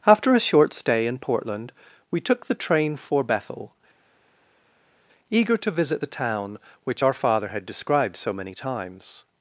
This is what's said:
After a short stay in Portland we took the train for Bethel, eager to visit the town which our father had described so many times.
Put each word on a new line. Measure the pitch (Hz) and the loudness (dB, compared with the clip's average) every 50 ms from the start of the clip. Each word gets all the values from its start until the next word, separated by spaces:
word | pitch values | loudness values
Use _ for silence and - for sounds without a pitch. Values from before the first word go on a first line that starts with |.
| _ | _
After | 214 214 - - 262 262 | 8 6 6 6 4 4
a | 233 | 4
short | - - - 151 151 - - | 2 4 6 6 6 4 2
stay | - - - 120 113 113 | -4 -2 0 2 2 2
in | 117 123 135 | -2 -4 -4
Portland | - - 123 113 - 113 104 107 110 95 _ _ - - - _ _ _ | -4 -2 -2 -2 -2 -4 -8 -8 -8 -12 _ _ -20 -20 -20 _ _ _
we | - 170 | -6 -4
took | - - 254 247 - | 0 0 -2 -2 0
the | - 247 | -6 -6
train | - - - 175 156 156 151 151 | -6 0 0 2 2 2 0 -2
for | 139 - - 151 143 135 | -6 -6 -2 0 0 2
Bethel, | 117 117 101 - - - - 110 - _ _ _ _ _ _ _ _ _ _ _ _ _ _ _ _ _ _ _ _ _ _ _ _ _ _ _ _ _ _ _ _ | 0 -2 -2 -2 -8 -12 -12 -12 -16 _ _ _ _ _ _ _ _ _ _ _ _ _ _ _ _ _ _ _ _ _ _ _ _ _ _ _ _ _ _ _ _
eager | 220 226 226 226 233 | 0 0 2 2 0
to | 214 - 220 | 0 0 -4
visit | 165 160 165 131 151 - | -2 -2 -2 -2 -2 -4
the | - | -4
town | 147 - - 135 117 110 104 101 101 104 - _ - - _ | -8 -6 -6 -4 -2 -2 -2 -4 -6 -10 -14 _ -20 -20 _
which | _ 131 120 - | _ -6 -2 2
our | 139 131 131 | 2 0 2
father | - - 123 110 110 104 95 | 2 0 2 2 0 0 -4
had | 98 104 92 | -8 -8 -8
described | 104 104 - - - 147 147 127 98 82 | -8 -12 -12 -2 0 0 0 0 -2 -4
so | - - 117 | -6 -6 -6
many | 98 98 95 95 95 | -6 -6 -8 -12 -12
times. | - - 135 127 110 92 92 92 95 - - - - _ _ _ _ | -10 -8 -6 -6 -6 -8 -10 -12 -16 -20 -20 -20 -20 _ _ _ _